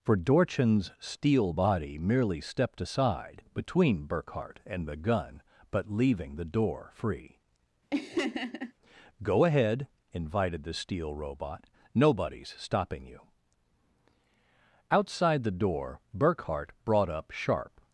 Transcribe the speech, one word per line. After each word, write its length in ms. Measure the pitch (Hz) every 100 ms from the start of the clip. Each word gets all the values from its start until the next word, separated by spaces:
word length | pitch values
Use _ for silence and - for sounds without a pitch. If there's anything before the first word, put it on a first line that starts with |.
For 120 | -
Dorchin's 760 | 101 85 147 180 - 120 107 92 -
steel 540 | - - 147 139 95
body 480 | 82 95 92 73 73
merely 420 | 87 127 113 80
stepped 400 | - - 123 -
aside, 600 | 90 - 135 127 98 - _
between 520 | - - 170 170 87 73
Burckhardt 540 | 85 - - - -
and 240 | - 92 76
the 80 | 76
gun, 460 | 90 113 69 73 _ _ _
but 180 | 104 107
leaving 460 | 104 135 98 69
the 100 | 73
door 460 | 82 110 107 67 -
free. 460 | - 113 87 - _ _ _ _ _ _ 311 - - 262 240 233 - 247 _ _ - - _
"Go 220 | 101 95
ahead," 440 | 170 147 107 123 139 _ _
invited 520 | - 78 101 92 85
the 100 | 73
steel 400 | 80 - 92 78
robot. 560 | 73 73 71 73 76 _ _ _
"Nobody's 640 | 110 151 107 80 62 - -
stopping 480 | - 107 87 71 64
you." 220 | 62 - _ _ _ _ _ _ _ _ _ _ _ _ _ _ _ _
Outside 540 | 180 196 - 170 151
the 80 | 110
door, 480 | 90 101 76 65 - _
Burckhardt 600 | 95 151 170 - 76 73 _
brought 240 | - 107 90
up 220 | 78 -
sharp. 500 | - - 87 - - _